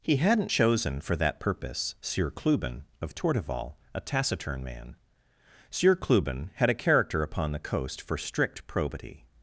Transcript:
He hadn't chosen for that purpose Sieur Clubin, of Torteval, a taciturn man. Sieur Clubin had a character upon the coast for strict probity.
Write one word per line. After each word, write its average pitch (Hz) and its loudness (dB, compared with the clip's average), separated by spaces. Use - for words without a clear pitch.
He 156 2
hadn't 196 2
chosen 113 2
for 87 0
that 78 0
purpose - -4
Sieur 80 -2
Clubin, 67 0
of - -6
Torteval, 73 -2
a - -4
taciturn 90 -4
man. 58 -10
Sieur 185 4
Clubin 78 2
had 120 2
a 117 2
character 127 2
upon 76 0
the 73 -2
coast - -4
for - -4
strict - -4
probity. - -4